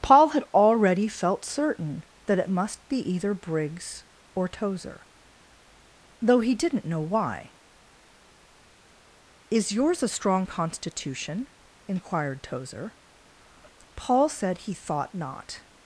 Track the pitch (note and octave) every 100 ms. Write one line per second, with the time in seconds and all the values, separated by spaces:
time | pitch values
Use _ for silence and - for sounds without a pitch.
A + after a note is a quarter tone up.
0 | - C#4 D#4 D4+ - G3 G#3+ A3+ G3+ F3+
1 | G#3+ - F3+ G3+ - - D4+ - D#3 C#3+
2 | - - - F#3 F3+ F#3 G#3 - _ C4
3 | - F3+ G3+ G3+ - D#3+ D3+ E3+ - -
4 | - - - F#3 F3+ - G#3 F#3+ - -
5 | - - - - - - - - - _
6 | - - A3+ B3 A3+ A3+ E4+ A#3 - E3
7 | D#3 A3 D#3 F2+ - - - - - -
8 | - - - - - - - - _ -
9 | - - - _ _ A3 - G3+ D4 F4
10 | A#3 - G3+ F#3+ F#3 - E3 - E3+ -
11 | D3 C3 - F3 C4+ - - - - F#3
12 | - E3+ C#3+ C3+ - B2+ C3 G#2+ G3 -
13 | _ - - - - - - _ - -
14 | - B3+ D4+ - F#3+ F3+ - F3+ - D3
15 | - F#3 C#3+ - - - - -